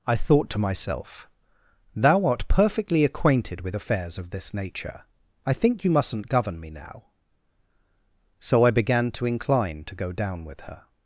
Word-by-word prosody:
I 120 - +2
thought 145 +5 +2
to 105 - -2
myself, 95 -3 -2 0.7
'Thou 155 - +4
art 125 -1 -1
perfectly 200 -5 +2
acquainted 130 - +1
with 95 +2 -7
affairs 95 -5 -2
of 90 -2 -10
this 95 +2 0
nature; 95 -3 -7 0.4
I 135 - +2
think 230 - 0
you 185 - +2
mustn't 125 -9 +1
govern 105 -10 0
me 80 -1 -14
now'; 75 -2 -16 1.3
so 120 - +3
I 120 - +6
began 120 +1 +1
to 120 +2 -4
incline 120 - -1
to - - -11
go 90 -1 -6
down 90 -3 -6
with 80 - -16
her. - - -17
115 Hz, 165 wpm, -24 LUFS, 95-140 Hz, 1.3 s, I